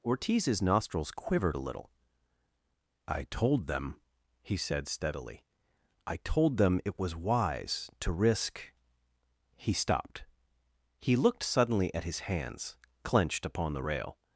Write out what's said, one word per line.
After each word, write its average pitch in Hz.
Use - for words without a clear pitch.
Ortiz's 131
nostrils 92
quivered 95
a 69
little. 65
"I 76
told 117
them," 69
he -
said 73
steadily, 73
"I 85
told 151
them 92
it 101
was 90
wise 85
to -
risk...." 104
He -
stopped. -
He 123
looked 180
suddenly 113
at 82
his 85
hands, 76
clenched -
upon 82
the 67
rail. 67